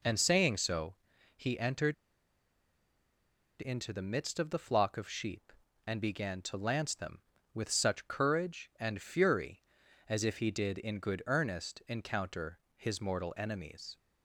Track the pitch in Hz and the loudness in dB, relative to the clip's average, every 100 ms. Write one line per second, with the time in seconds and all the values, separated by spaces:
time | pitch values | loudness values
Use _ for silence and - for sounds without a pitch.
0 | 117 110 - 180 170 101 - 85 80 - | 2 2 4 6 4 2 0 0 -2 -10
1 | _ _ - _ 131 - 120 135 151 151 | _ _ -20 _ -2 0 -2 2 0 -2
2 | _ _ _ _ _ _ _ _ _ _ | _ _ _ _ _ _ _ _ _ _
3 | _ _ _ _ _ - 104 123 - 104 | _ _ _ _ _ -10 -4 -4 -4 -4
4 | 95 120 - - 151 170 - 113 98 - | -2 -2 -2 -4 -2 -4 4 6 6 0
5 | 101 - 110 87 - - _ _ - 110 | -6 -6 -6 -8 -16 -20 _ _ -6 0
6 | 107 98 101 92 - 98 107 143 151 - | 0 0 -4 -4 -6 -2 0 0 0 -4
7 | 78 - _ _ _ 110 107 - 110 - | -6 -10 _ _ _ -6 0 4 4 2
8 | - - 139 160 180 - - _ 113 104 | -6 0 2 2 0 -8 -16 _ -4 -4
9 | - 165 185 110 67 95 _ _ _ - | -4 4 6 4 0 -10 _ _ _ -20
10 | - 107 110 - 113 104 101 95 110 104 | -2 2 2 2 0 2 0 -2 -4 -2
11 | 104 95 - 143 139 87 - - - 117 | -2 -2 0 0 0 -2 -8 -12 -8 -6
12 | - 107 92 92 80 - _ _ 117 101 | -2 -2 -2 -4 -6 -8 _ _ -4 -2
13 | 98 92 87 - 107 104 78 - - - | -2 -2 -2 -4 -4 -4 -8 -12 -16 -16
14 | _ _ | _ _